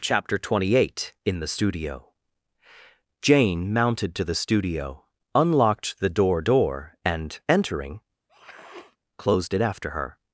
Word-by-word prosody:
CHAPTER - - 0
twenty 105 +4 +2
eight - - -2
IN 95 -5 -2
THE 80 - -6
STUDIO 80 -7 -4 1.1
Jane 105 -10 +4
mounted 115 -6 0
to 95 - -2
the 85 - -3
studio; 85 -9 -2 0.3
unlocked 145 -10 +3
the 95 - +1
door 95 -2 +2
door, 75 0 +1
and, 80 -4 -3
entering, 145 - 0 1.1
closed 90 +1 0
it 95 - +2
after 110 -5 -3
her. - - -7
95 Hz, 120 wpm, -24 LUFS, 80-110 Hz, 1.1 s, Jane